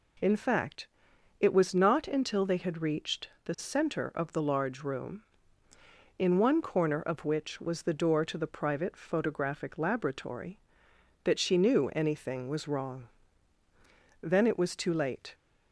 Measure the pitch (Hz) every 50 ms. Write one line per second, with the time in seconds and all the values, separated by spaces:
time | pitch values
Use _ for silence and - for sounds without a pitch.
0 | _ _ _ - - 190 214 208 - 262 233 160 101 143 - - - _ _ _
1 | _ _ _ _ _ _ _ _ - 202 - 190 185 185 - 180 190 202 240 311
2 | - - - 269 254 - - 196 196 190 180 180 - 190 160 160 160 156 151 -
3 | - - - - - - _ _ _ - 170 - - - - 277 320 294 - 160
4 | 123 120 - - 165 160 - 160 151 147 139 135 135 131 131 135 151 139 135 123
5 | 131 - - 214 _ _ _ _ _ _ _ _ _ _ - - - - - -
6 | - _ _ - 190 180 180 185 214 254 302 330 302 - - 190 165 156 147 156
7 | - - 165 - - 151 151 156 - - - - - 170 170 - - 175 165 143
8 | 170 165 160 151 160 - - 165 160 - - - - 147 147 139 170 214 - -
9 | - - - 160 151 156 151 - 143 139 143 - - 139 - - 151 180 226 233
10 | - 139 131 - - - 123 113 - 175 196 _ _ _ _ _ _ _ _ _
11 | _ _ _ _ _ 185 - - - - 190 175 185 233 277 190 135 104 - 160
12 | 160 156 151 - - 127 131 127 127 127 147 156 - 147 143 135 135 131 127 131
13 | 123 - _ _ _ _ _ _ _ _ _ _ _ _ _ _ _ _ _ _
14 | _ _ _ _ - 160 175 196 226 233 - - 180 180 - - - 180 165 160
15 | 147 131 120 - - - - _ _ _ _ _ _ _